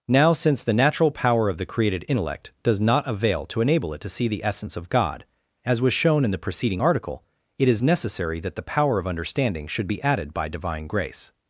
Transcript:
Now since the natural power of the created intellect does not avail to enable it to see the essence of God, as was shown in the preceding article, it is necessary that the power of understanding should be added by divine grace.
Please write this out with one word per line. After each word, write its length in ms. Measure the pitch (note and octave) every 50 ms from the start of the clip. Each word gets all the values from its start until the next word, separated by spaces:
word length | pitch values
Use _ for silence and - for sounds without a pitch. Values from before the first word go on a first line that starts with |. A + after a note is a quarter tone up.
| _
Now 260 | - B2 C3+ D3 E3 E3
since 300 | - - D#3 C#3+ - -
the 100 | - G#2+
natural 380 | A2+ C3 D3 - - E3 D3+
power 360 | - - - B2 A#2+ A#2 A2 G2+
of 80 | F2+
the 80 | D#2+ F#2
created 400 | - - - A2 G#2 F#2 F2+ - -
intellect 440 | C#3+ A2+ E2+ D2+ C#2 - - - _ _
does 180 | _ A#2+ A2 G2
not 280 | G#2+ A2+ A#2+ C#3+ - C#3
avail 380 | A2 G2 A2+ A2 F#2 D2+ D2+
to 160 | - - A2+
enable 320 | A2+ C3 D#3+ E3 G#2+ D#2+ D2+
it 80 | D2
to 80 | - G2
see 180 | - - A#2+
the 160 | A2+ G#2+ F#2 -
essence 320 | G#2+ F#2+ - - F#2+ -
of 140 | - F2 -
God, 360 | - B2 G2+ D#2+ C#2+ - - _ _ _ _ _ _ _ _
as 160 | B2+ B2+ A2+
was 100 | B2+ B2+
shown 320 | A2+ - - E3 D#3 D3+ C#3
in 60 | G#2+
the 80 | F#2+
preceding 440 | F#2 - G#2 - - - A2+ F#2+ F2+
article, 440 | A#2+ E3 E3+ - - - C2+ - _ _ _ _ _ _ _ -
it 100 | C3+ B2+
is 140 | A#2 G#2
necessary 560 | A#2+ D3 F3 E3+ - G#2 - - F2+ D#2+ D#2+ E2
that 160 | E2+ F#2 -
the 60 | -
power 360 | - - - D3 D3+ C#3+ A#2+ G2
of 80 | E2+
understanding 600 | F#2 F2 E2 E2+ - - - C3+ A2+ F2+ D#2 D2
should 220 | C#2+ - - G2+ F2
be 140 | G#2 -
added 320 | - C#3 C#3+ G#2 D2+ D2 -
by 140 | E2+ D#2 D#2
divine 380 | D#2+ E2 E2 F2 D#2+ D#2 D#2
grace. 460 | D2+ F#2 G2+ E2 - - - - - _ _ _